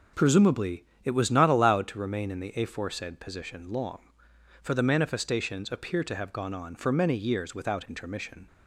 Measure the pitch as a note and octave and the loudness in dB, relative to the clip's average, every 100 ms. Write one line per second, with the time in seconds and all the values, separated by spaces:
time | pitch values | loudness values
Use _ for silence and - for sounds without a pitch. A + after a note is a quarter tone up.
0 | _ - D3 D#3+ G3+ B2 F#2+ F2 _ _ | _ 2 6 8 6 4 -2 -6 _ _
1 | C#3 B2+ A#2 B2 D#3+ B2+ A#2 G2+ G2 G#2 | -2 0 2 4 6 6 6 6 0 -6
2 | G2 G#2 G2+ F#2 F#2+ A#2 A2+ - G2 - | -4 -4 -4 -6 -6 -4 -4 -4 -6 -6
3 | F2 E2+ - F#2 E2 F2 F2 A#2 A2 F2 | -10 -12 -12 -12 -12 -14 -8 -6 -6 -10
4 | _ _ _ _ _ _ - B2+ B2+ D3+ | _ _ _ _ _ _ -4 0 2 2
5 | D3+ A#2+ - A#2 - F#2+ G2+ A#2 - F3 | 0 -4 -2 -2 -2 -8 -8 -10 -4 -4
6 | D#3 G2+ G2 - F#2+ F#2+ E2+ E2+ C3 C#3+ | -4 -6 -6 -6 -6 -8 -10 -4 0 2
7 | F3+ A2+ A2 A2 E2+ F#2+ G2 - - E2+ | 2 2 0 -2 -2 -6 -4 -4 -6 -12
8 | F2 G2+ - - - _ | -8 -8 -10 -14 -20 _